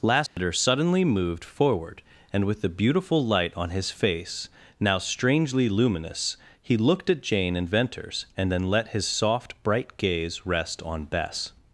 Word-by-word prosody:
Lassiter 110 -7 +2
suddenly 155 - +4
moved 90 - 0
forward, 95 - -1 0.3
and 100 0 +2
with 105 +1 -2
the 95 - 0
beautiful 145 - +2
light 90 -7 +2
on 85 0 -4
his 95 +2 -3
face 85 -1 -2 0.3
now 100 -2 +3
strangely 130 - +2
luminous, 100 -6 0 0.2
he 120 - +1
looked 170 - +2
at 170 -8 +3
Jane 90 -4 0
and 90 0 -2
Venters 115 +7 -1
and 95 -1 0
then 90 +1 0
let 110 +2 +2
his 105 -6 -2
soft, 115 +5 0
bright 110 +4 -1
gaze 85 -4 -2
rest - - -2
on 80 -2 -6
Bess. 70 - -4
105 Hz, 160 wpm, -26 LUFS, 90-125 Hz, 0.3 s, suddenly